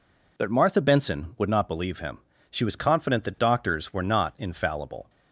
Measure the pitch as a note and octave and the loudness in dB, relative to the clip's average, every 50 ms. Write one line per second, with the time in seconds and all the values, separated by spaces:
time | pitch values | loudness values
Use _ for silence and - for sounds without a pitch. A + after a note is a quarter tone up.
0 | _ _ _ _ _ _ _ _ A2+ G2 A2+ B2+ E3 F#3+ - G#3 C#3 C#3+ C#3+ C#3+ | _ _ _ _ _ _ _ _ -4 0 2 2 2 4 2 2 4 4 4 4
1 | C#3 - E2 C#2+ D#2+ E2 - - G#2 F#2+ A2 G#2 G2 - E2 D#2+ F2+ F#2 F2 - | 4 0 -2 -4 -6 -10 -4 -4 -2 2 2 0 0 0 -4 -4 -4 -6 -6 -6
2 | E2+ C#2+ A1+ - _ _ _ _ _ _ - - B2 G#2+ - - - C#3+ D#3+ D#3+ | -10 -10 -10 -12 _ _ _ _ _ _ -4 -2 -2 -2 -2 -2 0 2 2 2
3 | - C#3+ B2+ A2+ - G#2 F#2+ _ A#2 A#2 A#2+ A#2+ - G2 E2 D#2 D2+ - - F#2+ | 2 0 -2 0 -2 -4 -2 _ 2 2 2 2 0 -2 -2 -2 -4 -6 -6 -4
4 | F2+ G2 A2 G#2+ F2 D2+ _ - G2+ F#2 E2 - - D#2+ D#2 D2+ D2 C2 A#1 A1+ | -2 0 0 0 0 -2 _ -8 -8 -8 -6 -4 -4 -4 -4 -4 -8 -10 -12 -16
5 | - _ _ _ _ _ | -16 _ _ _ _ _